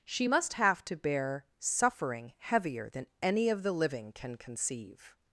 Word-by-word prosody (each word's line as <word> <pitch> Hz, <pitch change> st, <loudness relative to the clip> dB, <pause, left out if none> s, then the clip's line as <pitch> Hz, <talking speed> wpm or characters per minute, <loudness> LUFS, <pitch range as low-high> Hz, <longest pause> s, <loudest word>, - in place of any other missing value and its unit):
"She 250 Hz, 0 st, 0 dB
must 305 Hz, +7 st, +3 dB
have 200 Hz, -5 st, +4 dB
to 185 Hz, -, -5 dB
bear 140 Hz, -3 st, -2 dB
suffering 125 Hz, -, +1 dB
heavier 155 Hz, -, -1 dB
than 130 Hz, -1 st, -10 dB
any 215 Hz, +5 st, +3 dB
of 210 Hz, -3 st, 0 dB
the 200 Hz, -1 st, +1 dB
living 130 Hz, -10 st, -2 dB
can 125 Hz, -1 st, -10 dB
conceive." 115 Hz, -3 st, -6 dB
150 Hz, 160 wpm, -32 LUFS, -, -, have